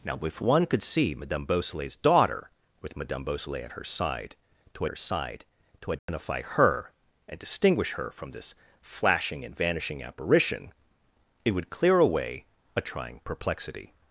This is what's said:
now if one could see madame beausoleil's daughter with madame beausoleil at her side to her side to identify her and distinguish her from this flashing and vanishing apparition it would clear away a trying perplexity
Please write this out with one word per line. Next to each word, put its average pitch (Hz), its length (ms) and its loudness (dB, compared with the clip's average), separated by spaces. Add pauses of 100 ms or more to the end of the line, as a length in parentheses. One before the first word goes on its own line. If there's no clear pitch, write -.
now 69 200 -4
if 80 180 -6
one 143 240 4
could 131 180 0
see 104 320 2
madame 71 300 -4
beausoleil's 78 520 -2
daughter 147 520 4 (320)
with - 160 -10
madame 69 260 -4
beausoleil 71 420 -4
at - 80 -14
her - 100 -12
side 64 520 -4 (380)
to - 120 -4
her - 100 -4
side 71 500 -6 (360)
to - 120 -4
identify 73 500 -4
her 82 520 2 (360)
and - 100 -12
distinguish - 540 2
her 60 180 -6
from - 220 -14
this - 220 -12 (260)
flashing 82 640 0
and 69 100 -14
vanishing 82 460 -2
apparition 76 720 0 (720)
it 113 60 4
would 90 200 -2
clear 185 280 4
away 76 460 2 (320)
a 98 40 0
trying 60 440 -10
perplexity - 720 -6 (160)